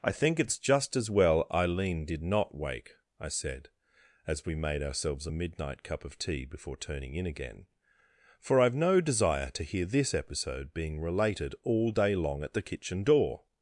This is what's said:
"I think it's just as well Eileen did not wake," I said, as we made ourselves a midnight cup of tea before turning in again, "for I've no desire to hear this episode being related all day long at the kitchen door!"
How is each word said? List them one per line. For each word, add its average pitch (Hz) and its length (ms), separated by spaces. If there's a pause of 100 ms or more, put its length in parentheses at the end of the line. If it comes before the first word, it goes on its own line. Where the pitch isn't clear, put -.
"I - 80
think 165 280
it's 127 180
just - 380
as 113 160
well 85 400
Eileen 87 540
did 80 180
not 98 320
wake," 67 400 (260)
I - 80
said, 67 400 (580)
as 78 200
we 80 80
made 76 280
ourselves 71 440
a 78 60
midnight 80 520
cup - 220
of 80 140
tea 69 280
before - 300
turning 67 400
in 92 100
again, 65 400 (720)
"for 135 220
I've 123 160
no 180 240
desire 95 500
to - 140
hear 90 220
this 127 280
episode 69 580
being 78 280
related 87 640
all 113 260
day 104 240
long 76 300
at - 100
the 104 80
kitchen - 400
door!" 110 420 (180)